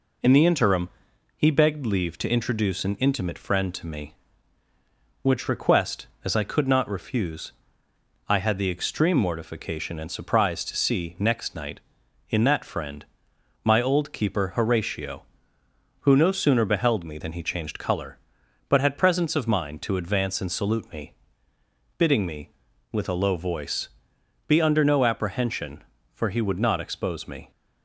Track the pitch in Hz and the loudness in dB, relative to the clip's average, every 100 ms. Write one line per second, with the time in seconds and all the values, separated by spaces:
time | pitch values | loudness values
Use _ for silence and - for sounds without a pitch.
0 | _ _ 123 139 170 165 107 92 87 _ | _ _ 6 6 6 4 2 2 -2 _
1 | _ _ _ _ 156 151 156 151 123 98 | _ _ _ _ 2 4 2 2 -2 0
2 | 85 - - 120 - 110 101 90 - 101 | -2 -4 -2 0 0 0 -2 0 -4 0
3 | 135 131 87 82 - 98 95 - 82 76 | 0 0 -4 -6 -2 0 0 -6 -8 -8
4 | 76 _ _ _ _ _ _ _ _ _ | -10 _ _ _ _ _ _ _ _ _
5 | _ _ 135 127 - 120 - 135 95 - | _ _ 0 2 0 0 4 4 2 -10
6 | - _ 95 110 101 - 135 131 107 98 | -16 _ -2 -2 0 -2 2 2 0 -6
7 | - 123 90 80 - _ _ _ _ _ | -4 -2 -2 -6 -12 _ _ _ _ _
8 | _ _ - 101 104 98 95 87 - - | _ _ 0 0 2 0 -2 -2 -6 0
9 | 165 170 92 82 80 80 - 80 - 80 | 2 4 2 -2 -8 -10 -6 -6 -6 -8
10 | 80 - 85 113 98 85 - - - 107 | -8 -10 0 2 2 -2 -8 -6 -2 -2
11 | 82 87 104 117 - - 73 76 _ _ | -4 -2 -2 -2 -6 -10 -10 -12 _ _
12 | _ _ _ 110 123 143 - - 73 73 | _ _ _ 2 2 0 -2 -6 -6 -10
13 | - _ _ _ _ _ 110 110 127 143 | -16 _ _ _ _ _ 2 4 4 0
14 | 147 - 101 104 92 - 110 117 104 - | -2 -4 -2 0 -2 0 2 2 0 -8
15 | 71 67 _ _ _ _ _ _ _ _ | -8 -10 _ _ _ _ _ _ _ _
16 | - 135 170 190 151 123 101 101 120 110 | 4 6 4 2 2 2 2 2 2 0
17 | 82 76 82 82 80 87 78 - - 92 | -4 -8 -6 -6 -6 -6 -8 -8 -2 -2
18 | 69 - _ _ _ _ _ 139 139 143 | -4 -14 _ _ _ _ _ 2 2 2
19 | 185 175 170 151 113 98 73 76 - 95 | 0 2 -2 -2 0 0 -2 -8 -2 -2
20 | 85 98 95 - 92 - 104 110 - 78 | 0 0 0 -4 -6 -2 -2 -2 -4 -12
21 | 73 _ _ _ _ _ _ _ _ _ | -12 _ _ _ _ _ _ _ _ _
22 | 165 127 92 76 73 _ _ _ _ 110 | 2 2 0 -6 -12 _ _ _ _ -4
23 | 98 90 98 87 87 82 71 - - _ | -2 0 2 0 -2 -4 -6 -8 -10 _
24 | _ _ _ _ _ 156 160 151 147 147 | _ _ _ _ _ 2 4 2 4 4
25 | 120 113 101 110 120 - 73 73 _ _ | 2 0 -4 -2 -4 -4 -8 -10 _ _
26 | _ _ 107 107 104 92 113 85 82 - | _ _ -2 0 0 0 0 0 -4 -4
27 | 95 82 - 69 76 _ _ _ | -4 -4 -8 -12 -14 _ _ _